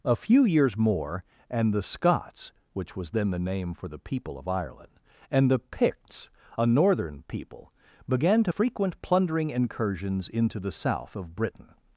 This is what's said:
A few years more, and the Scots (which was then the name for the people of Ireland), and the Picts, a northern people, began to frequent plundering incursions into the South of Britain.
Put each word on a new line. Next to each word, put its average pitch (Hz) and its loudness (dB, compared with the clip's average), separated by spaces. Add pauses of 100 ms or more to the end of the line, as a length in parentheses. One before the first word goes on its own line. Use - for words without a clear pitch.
A 123 2
few 262 4
years 147 4
more, 92 0 (240)
and 113 2
the 104 0
Scots - -2 (220)
(which 92 -6
was 87 -6
then 104 2
the 90 0
name 90 -2
for - -10
the 73 -10
people 80 -6
of 78 -8
Ireland), 90 -6 (360)
and 135 4
the 131 2
Picts, - -4 (260)
a 117 2
northern 117 2
people, - -12 (340)
began 170 2
to 180 0
frequent 202 -2
plundering 160 0
incursions 98 -2
into 113 0
the 95 -4
South 90 -4
of 87 -10
Britain. - -6 (240)